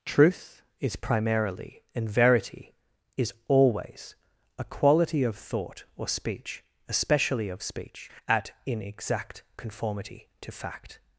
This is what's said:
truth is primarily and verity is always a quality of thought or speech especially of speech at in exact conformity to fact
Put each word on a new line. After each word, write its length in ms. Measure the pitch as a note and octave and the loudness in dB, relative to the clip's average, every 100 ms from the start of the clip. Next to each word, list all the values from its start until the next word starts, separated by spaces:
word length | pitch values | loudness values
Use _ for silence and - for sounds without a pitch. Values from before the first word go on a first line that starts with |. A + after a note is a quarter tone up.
truth 560 | - - D#3 F3+ - - _ _ | 0 6 6 6 -14 -20 _ _
is 160 | B2 | -6
primarily 880 | - - A2+ A2 A2 G#2 F2+ - - _ | -6 -2 0 2 0 0 -4 -12 -16 _
and 160 | B2 A2 | -6 -2
verity 640 | G#2+ A#2+ A#2+ - - - _ _ _ _ - | 4 6 6 2 -16 -18 _ _ _ _ -4
is 160 | A#2 - - | -4 -4 4
always 680 | C3+ C3+ G2+ - - - - _ _ _ - | 6 6 4 -8 -14 -20 -20 _ _ _ -12
a 60 | |
quality 600 | - - C#3+ D#3+ E3+ D3+ | -10 2 4 4 2 0
of 120 | B2 | 0
thought 480 | G#2 - A2+ F2 - - | -2 -6 -4 -4 -12 -18
or 120 | - A2 | -8 -6
speech 560 | - A#2 G2 - - _ _ - | -4 -6 -6 -10 -14 _ _ -8
especially 640 | - - D3 - B2 G#2 | -6 2 2 2 -2 -2
of 140 | F#2 | -6
speech 480 | - - - - - - - | -8 -10 -12 -16 -20 -18 -2
at 260 | A2 - _ - | -2 -2 _ -6
in 160 | A2+ | -6
exact 600 | G2+ G2+ - A2 - - _ - | -6 -10 -4 -4 -4 -18 _ -12
conformity 720 | A2+ - A2 G#2 - G2 _ _ | -12 -6 -4 -4 -8 -14 _ _
to 120 | - | -14
fact 480 | - G2+ - - - _ | -10 -10 -10 -18 -20 _